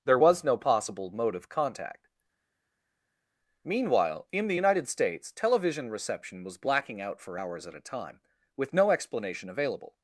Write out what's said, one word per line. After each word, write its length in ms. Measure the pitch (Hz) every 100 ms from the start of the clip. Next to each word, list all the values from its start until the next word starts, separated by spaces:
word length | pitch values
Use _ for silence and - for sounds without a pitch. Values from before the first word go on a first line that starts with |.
There 160 | - 127
was 280 | 160 180
no 120 | 147 117
possible 540 | 139 110 - 95 95
mode 240 | 107 117
of 140 | 92 -
contact. 580 | - 143 101 82 - _ _ _ _ _ _ _ _ _ _ _ _ _ _ _ _
Meanwhile, 640 | 151 220 233 113 85 80 -
in 160 | 190 214
the 100 |
United 360 | 175 196 196 -
States, 420 | - 110 85 -
television 580 | - 226 247 180 147 123
reception 540 | 107 - 98 - 92
was 140 | 92 90
blacking 420 | 127 139 - 107
out 180 | 98 -
for 200 | -
hours 320 | 90 92 85 87
at 80 |
a 60 | -
time, 400 | - 127 80 58 _ _ _ -
with 160 | 135
no 160 | 180 202
explanation 600 | 180 - 120 101 87 92
available. 440 | 104 143 117 - _